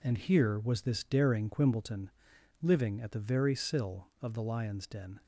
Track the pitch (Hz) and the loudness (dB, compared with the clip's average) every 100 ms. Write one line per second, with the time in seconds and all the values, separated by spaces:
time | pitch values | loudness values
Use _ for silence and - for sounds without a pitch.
0 | 135 113 - 185 113 104 113 120 - 113 | 0 -2 4 4 4 2 0 0 0 -4
1 | - 139 139 113 107 - 143 113 - 104 | 0 2 4 2 -2 2 2 2 -4 -8
2 | 95 _ _ - _ _ 165 170 117 101 | -8 _ _ -20 _ _ 2 2 2 -2
3 | 113 113 104 131 139 135 - 147 101 95 | -6 -6 -2 0 0 -2 -2 -2 -2 -8
4 | - _ 123 113 110 117 110 101 95 104 | -14 _ -8 -4 -4 -4 -4 -6 -8 -12
5 | 92 95 | -12 -14